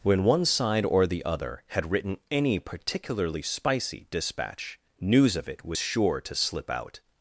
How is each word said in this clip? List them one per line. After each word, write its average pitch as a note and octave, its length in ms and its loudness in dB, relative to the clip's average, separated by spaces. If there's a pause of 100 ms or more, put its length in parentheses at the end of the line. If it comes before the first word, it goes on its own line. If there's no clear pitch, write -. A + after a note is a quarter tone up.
When G2 200 4
one D3+ 220 6
side A2 380 0
or F#2+ 220 4
the F2 200 -4
other C#2 420 -6
had E2 240 -4
written G2 260 -2 (140)
any C#3+ 260 2
particularly E2+ 880 -4
spicy - 640 -4
dispatch, - 720 -6 (200)
news A#2 360 6
of D2+ 120 -4
it C2 160 -10
was E2 160 -4
sure E2+ 460 0
to - 140 -12
slip - 340 -4
out. A#1+ 320 -8 (200)